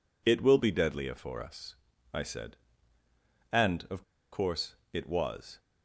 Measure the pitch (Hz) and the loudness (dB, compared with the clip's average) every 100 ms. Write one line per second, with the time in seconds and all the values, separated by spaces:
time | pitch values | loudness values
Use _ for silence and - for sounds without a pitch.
0 | _ _ - 117 120 135 113 87 80 69 | _ _ 2 4 6 6 4 2 0 0
1 | 67 62 - 60 57 - - - _ _ | -6 -8 -8 -8 -10 -14 -18 -18 _ _
2 | _ 73 71 57 57 - _ _ _ _ | _ -8 -6 -8 -10 -14 _ _ _ _
3 | _ _ _ _ _ 113 104 85 - 98 | _ _ _ _ _ 2 2 0 -6 -10
4 | _ _ _ - 92 82 - _ _ 87 | _ _ _ -2 -2 -2 -8 _ _ -8
5 | 73 87 69 52 - - _ _ | -2 -2 -2 -6 -14 -20 _ _